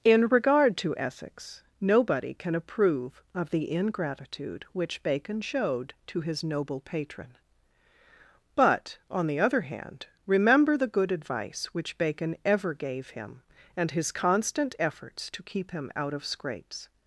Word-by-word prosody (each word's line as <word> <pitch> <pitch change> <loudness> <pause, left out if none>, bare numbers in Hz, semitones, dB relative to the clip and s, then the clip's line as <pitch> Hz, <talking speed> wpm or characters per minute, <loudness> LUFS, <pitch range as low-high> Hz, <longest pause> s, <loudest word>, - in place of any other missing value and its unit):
In 225 +1 +8
regard 260 - +6
to - - -2
Essex, - - -8 0.2
nobody 215 +5 +3
can 170 -2 -4
approve 165 - 0
of 175 -1 -4
the 160 -3 -1
ingratitude 155 -7 -4
which 175 -3 -4
Bacon 210 +11 -2
showed 140 - -2
to 175 - -4
his 160 -2 -3
noble 145 -3 -3
patron. 140 -4 -8 1.2
But, - - +4
on 180 -3 0
the 150 +2 -1
other 215 +4 +4
hand, - - -11 0.2
remember 255 +10 +7
the 265 -2 +1
good 195 -4 +1
advice 130 - -4
which 165 -3 -5
Bacon 165 0 -2
ever 200 -4 +3
gave 135 -2 -7
him, 115 +2 -13 0.3
and 170 -3 0
his 165 -3 -1
constant 225 - +1
efforts - - -4
to - - -9
keep 190 -3 -7
him 145 -8 -7
out 145 -1 -3
of 145 0 -6
scrapes. - - -7
170 Hz, 145 wpm, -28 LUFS, 145-210 Hz, 1.2 s, In